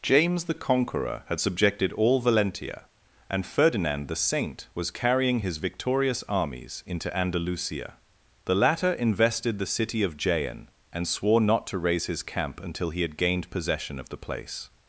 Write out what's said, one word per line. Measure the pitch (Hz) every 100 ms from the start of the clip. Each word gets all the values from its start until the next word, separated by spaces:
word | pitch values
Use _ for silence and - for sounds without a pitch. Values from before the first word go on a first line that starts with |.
James | - 135 170 175
the | 165
Conqueror | 165 - 127 123 73 60 57 -
had | 85
subjected | 98 87 101 - 92
all | - 110 131
Valentia, | 120 113 101 - 58 - - _ _ _ _
and | 95
Ferdinand | 92 - 156 123 80 71 71
the |
Saint | 82 - 156 90 - -
was | - 85
carrying | - 123 131 131 123
his | 98 78
victorious | 90 - 123 135 135 123 -
armies | 101 78 62 62 -
into | - 87 - 92
Andalusia. | 92 85 85 87 - 73 60 - _ _ _ _
The | -
latter | 92 127 165 180
invested | - 120 98 113 - 120 104
the |
city | 95 - 113 113
of | 95 76
Jaen, | 92 82 69 57 57 _ _
and | 85 87
swore | - 101 113
not | 107 110 -
to | 92
raise | 85 87
his | - 82
camp | - 95 73 71
until | 87 82 85
he | 87
had | 82 76
gained | 90 90 85
possession | 92 80 78 - 67
of | 62
the | 73
place. | - 64 57 - - _